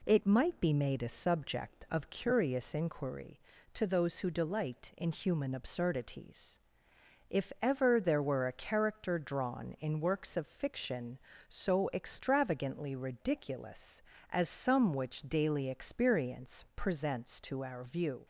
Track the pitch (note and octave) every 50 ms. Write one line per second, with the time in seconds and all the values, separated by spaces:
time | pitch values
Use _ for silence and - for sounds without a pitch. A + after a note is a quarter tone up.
0 | - - G#3+ G#3 - G3 G3+ A3+ D4 F4+ - - - D#3+ D3 C#3+ C#3+ C#3 C3+ B2
1 | B2 A#2 - - - F3+ F3 D#3+ C3 - - B2 B2 - - _ - - - D#3+
2 | - - - - - B3 B3+ A#3+ F3+ C3+ B2+ B2+ A#2+ - - D3 E3 E3 - -
3 | D3 C3 C#3 C#3 - - - _ _ - - - - _ - - A3 F3+ F#3 F3
4 | F3 F3 - - - F3+ D#3+ - E3 D#3 F#3+ A3 F#3 C3 B2 _ - - - -
5 | - E3 D#3 - - F#3+ F3 D#3 C#3 C3 C3 C3 - - - - F3 F3+ E3 B2
6 | A#2 - - - - - - - - - - _ _ _ _ _ _ _ _ _
7 | - - - _ _ _ - G3 F#3 - - - - B3+ C#4 - C4+ B3 A#3+ A#3
8 | F#3 F3+ D3+ D3 C#3+ C#3+ C#3 C3 B2+ B2+ - - - - A3 G#3+ G#3+ G#3+ G#3 -
9 | - F#3 F3 E3 C#3 - C#3 C#3 C3 B2 B2 B2 A#2+ B2 - - D#3 D3+ D3+ D#3
10 | D3+ F3 F#3+ F#3+ - - - F3 D3 - - - - C#4 - - - - B2+ B2
11 | A#2+ A#2+ C3 - - - - - - _ - - - - F3+ F#3+ G3 - - F#3
12 | - - - - - - C4+ C#4+ C#4 G#3+ D#3+ B2+ C#3+ C3+ - - D3+ C#3+ C3+ B2+
13 | C3 C3 B2+ - _ B3+ D4 - - - - A#2+ A#2+ G#2 - - - - - -
14 | - - - - - _ - F3 F3 - - - - B3+ C4 C4+ B3 F#3 D3 C3+
15 | C3 B2 - - - C3 - D#3 D3+ D#3 D3+ C#3+ C3+ C3 C3 _ - - - -
16 | A#3+ B3+ A3+ E3 C3 B2 B2 A#2+ B2+ - - - - - _ - - G3 F3 C#3+
17 | D3 D3 C3+ A#2 A#2+ - - - - - C#3 C3 C3+ C3 B2+ B2 B2 B2 C#3 E3+
18 | F3 D3+ C3 A2+ -